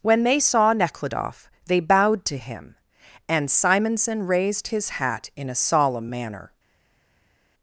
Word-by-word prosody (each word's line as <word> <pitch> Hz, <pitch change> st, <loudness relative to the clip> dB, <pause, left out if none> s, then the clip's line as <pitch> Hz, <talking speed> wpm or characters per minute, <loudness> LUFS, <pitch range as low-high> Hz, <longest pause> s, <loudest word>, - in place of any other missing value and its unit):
When 225 Hz, +2 st, +3 dB
they 255 Hz, +4 st, +3 dB
saw 225 Hz, -5 st, +4 dB
Nekhludoff 175 Hz, -9 st, -5 dB, 0.2 s
they 180 Hz, 0 st, +2 dB
bowed 195 Hz, +4 st, +3 dB
to 140 Hz, -3 st, -3 dB
him, 120 Hz, -2 st, -14 dB, 0.5 s
and 150 Hz, -4 st, 0 dB
Simonson 220 Hz, -, +2 dB
raised 190 Hz, +3 st, -1 dB
his 215 Hz, -2 st, -4 dB
hat 125 Hz, -6 st, -4 dB
in 140 Hz, -2 st, -10 dB
a 125 Hz, -, -8 dB
solemn 125 Hz, -4 st, +1 dB
manner. 115 Hz, -5 st, -10 dB
180 Hz, 135 wpm, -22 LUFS, 135-215 Hz, 0.5 s, saw